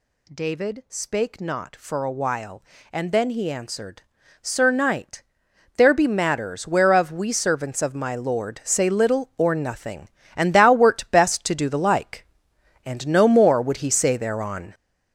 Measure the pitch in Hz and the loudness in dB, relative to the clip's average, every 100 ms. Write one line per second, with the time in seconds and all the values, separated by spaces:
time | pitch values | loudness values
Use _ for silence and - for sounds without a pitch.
0 | _ _ _ 147 160 160 202 220 _ - | _ _ _ -8 -6 -6 -8 -10 _ -14
1 | - 208 240 - 170 131 - - - 147 | -6 -4 -4 -6 -6 -6 -8 -18 -8 -6
2 | 135 131 131 123 104 98 _ - _ 165 | -4 -4 -4 -4 -8 -16 _ -20 _ -8
3 | 180 214 240 226 180 135 113 - 101 - | -2 0 0 -4 -6 -6 -10 -12 -14 -18
4 | _ _ _ _ - - 254 254 277 156 | _ _ _ _ -8 0 0 2 -2 -2
5 | - - _ _ _ _ _ - 247 254 | -8 -20 _ _ _ _ _ 4 4 6
6 | 294 202 165 135 101 90 - 175 190 185 | 0 0 0 -2 -4 -10 -2 2 6 4
7 | 160 160 214 233 185 151 139 131 147 139 | 2 -6 -6 -2 0 -2 -4 -4 -6 -4
8 | 131 123 127 120 104 113 - - 185 202 | -6 -4 -4 -4 -6 -10 -6 0 0 2
9 | 226 262 262 - 170 160 139 113 - 98 | 0 0 -4 -2 0 0 -6 -8 -12 -14
10 | - _ _ - 175 185 220 247 233 - | -18 _ _ -4 2 6 6 6 4 2
11 | - 175 180 - - 156 143 143 190 156 | 2 4 4 0 -6 -4 -2 -2 0 0
12 | - - _ _ _ _ _ _ 127 123 | -2 -18 _ _ _ _ _ _ -12 -8
13 | 135 170 220 233 196 127 123 135 143 - | 0 4 6 6 6 4 0 -4 -2 0
14 | 143 123 113 110 104 95 87 _ _ _ | 0 0 -4 -6 -6 -8 -12 _ _ _
15 | _ | _